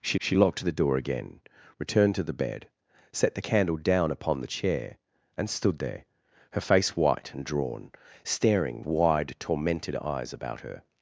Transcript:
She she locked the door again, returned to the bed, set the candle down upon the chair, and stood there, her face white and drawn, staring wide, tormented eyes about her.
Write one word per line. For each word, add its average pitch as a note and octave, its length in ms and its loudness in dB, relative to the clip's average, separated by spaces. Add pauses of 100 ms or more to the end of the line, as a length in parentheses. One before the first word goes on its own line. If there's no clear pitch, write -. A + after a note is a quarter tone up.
She - 180 -2
she - 180 0
locked F#2+ 280 4
the F2 80 0
door D2+ 240 2
again, B1 440 -6 (380)
returned G2+ 380 4
to F#2+ 80 -2
the D#2 100 -4
bed, B1 320 -4 (460)
set - 240 2
the G2 60 -4
candle F2+ 360 2
down F2 320 4
upon C#2+ 320 -2
the A#1+ 60 -8
chair, C#2+ 500 -4 (400)
and G#2 100 -2
stood F#2 300 0
there, G#1+ 280 -8 (460)
her G2+ 80 -2
face - 360 2
white D2+ 380 0
and C#2 120 -8
drawn, B1 460 -4 (320)
staring D#2 600 2
wide, D#2 540 2
tormented D#2+ 580 -2
eyes C2+ 360 -6
about A#1+ 280 -8
her. G1+ 220 -12 (180)